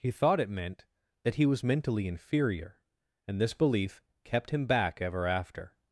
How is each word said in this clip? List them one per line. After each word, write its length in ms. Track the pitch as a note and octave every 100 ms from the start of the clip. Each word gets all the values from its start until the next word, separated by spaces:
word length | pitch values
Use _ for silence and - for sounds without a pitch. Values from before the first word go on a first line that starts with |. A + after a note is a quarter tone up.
He 80 | B2+
thought 300 | - D3 F#3
it 100 | G#2
meant 380 | G2 F2 F#2+ _ _ _ _
that 140 | A#2+
he 100 | C3+
was 180 | C#3+ C#3
mentally 460 | B2 C#3+ C3 G#2+ F#2+
inferior, 720 | F2 - D3 C3 F2 - _ _ _ _ _ -
and 140 | G2
this 140 | A2+ -
belief 480 | D#3 A2 G2 - _ _
kept 280 | - A#2+ -
him 160 | D3 B2+
back 340 | B2 F2+ -
ever 240 | - F2+ F2+
after. 500 | F#2 F2+ - F#2 _ _